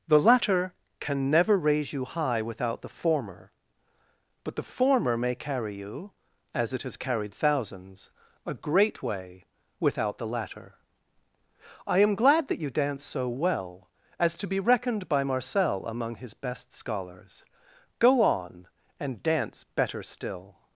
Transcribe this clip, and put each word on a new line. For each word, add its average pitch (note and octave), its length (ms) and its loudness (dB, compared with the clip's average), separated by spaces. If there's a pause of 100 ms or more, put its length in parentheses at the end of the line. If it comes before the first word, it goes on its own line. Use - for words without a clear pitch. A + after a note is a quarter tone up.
The D3+ 120 8
latter F#3 540 4 (260)
can C#3 320 -2
never F3+ 260 4
raise D3+ 360 0
you C3 120 -4
high B2+ 360 -2
without A#2 400 -4
the B2 80 -10
former; A2+ 600 -2 (920)
but - 120 -6
the D3 80 -4
former A#3+ 520 2
may B2 200 0
carry B2 400 -4
you, A2 360 -10 (420)
as A#2+ 200 -2
it B2+ 80 -4
has B2+ 160 -6
carried G#2+ 360 -4
thousands, G#2 760 -2 (360)
a D#3+ 80 -6
great F3+ 500 0
way F#2+ 420 -6 (340)
without C3 380 0
the A#2 100 -4
latter. G#2+ 480 -6 (1120)
I F#3+ 120 2
am G#3 160 4
glad C4+ 320 4
that - 120 -2
you D3+ 100 -2
dance C#3+ 340 -2
so B2+ 260 -2
well, A#2+ 580 -4 (320)
as E3+ 160 2
to - 120 -6
be F#3+ 120 -2
reckoned A3+ 480 0
by C#3 160 2
Marcel C3 600 0
among A#2 300 -4
his A2 180 -10
best - 400 -8
scholars; F#2+ 680 -6 (560)
go B3+ 220 6
on, F2+ 460 0 (320)
and B2+ 240 -4
dance D3 420 -2
better A#2 380 -2
still. G2 580 -10 (140)